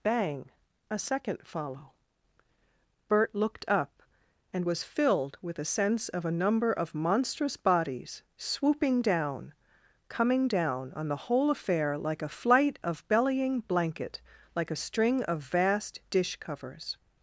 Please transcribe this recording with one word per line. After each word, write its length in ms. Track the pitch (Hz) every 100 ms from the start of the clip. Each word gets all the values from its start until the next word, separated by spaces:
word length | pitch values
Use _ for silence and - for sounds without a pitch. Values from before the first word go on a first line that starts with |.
Bang! 460 | 208 233 180 143 131 _ _ _ _
a 80 | 214
second 420 | - 269 - -
follow. 500 | - 170 147 135 139 _ _ _ _ _ _ _ _ _ _ _ _
Bert 280 | 214 220
looked 300 | 202 214 - -
up 340 | 202 143 _ _ _ _ _ _
and 120 | 185
was 200 | 175 170
filled 540 | - - 294 180 139 -
with 160 | 175 165
a 60 |
sense 440 | 151 - 202 226 -
of 160 | 180
a 60 | 165
number 420 | 165 190 226 233
of 220 | - 170
monstrous 640 | 151 160 214 254 - 285 -
bodies 640 | - 180 160 127 - - _ _
swooping 640 | - - 285 294 277 247
down, 520 | 226 170 147 135 - - _ _ _ _ _
coming 400 | - 233 262 262
down 460 | 190 160 127 131
on 160 | - 156
the 80 | 143 -
whole 240 | 247 294
affair 460 | 294 - 165 147 147
like 260 | 151 156
a 60 | 147
flight 500 | - 233 254 285 -
of 240 | 170 160 _
bellying 520 | 214 262 262 262 262
blanket, 600 | - 180 165 160 - - - - -
like 160 | 170 165
a 40 |
string 480 | 156 - - 226 262
of 180 | - 165
vast 580 | 135 175 185 208 - - _
dish 260 | 190 180 -
covers. 600 | - 147 127 156 - - _ _